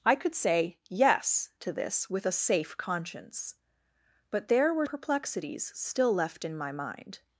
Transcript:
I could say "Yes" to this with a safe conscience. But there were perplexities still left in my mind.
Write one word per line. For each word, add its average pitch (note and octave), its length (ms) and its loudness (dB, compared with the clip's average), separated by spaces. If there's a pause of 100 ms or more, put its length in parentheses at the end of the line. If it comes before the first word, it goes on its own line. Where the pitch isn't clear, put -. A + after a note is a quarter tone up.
I A#3+ 100 8
could D#4+ 180 -2
say E3+ 460 0 (100)
"Yes" - 600 2 (100)
to F3 120 -4
this - 380 -4
with F#3+ 160 -2
a - 60 2
safe - 460 0
conscience. - 760 -8 (760)
But G#3 180 -2
there C#4 260 4
were D#4 120 2
perplexities C#4 920 -4
still B3 380 2
left E3 300 0
in D#3+ 120 -4
my C#3+ 160 -6
mind. D3 480 -10 (200)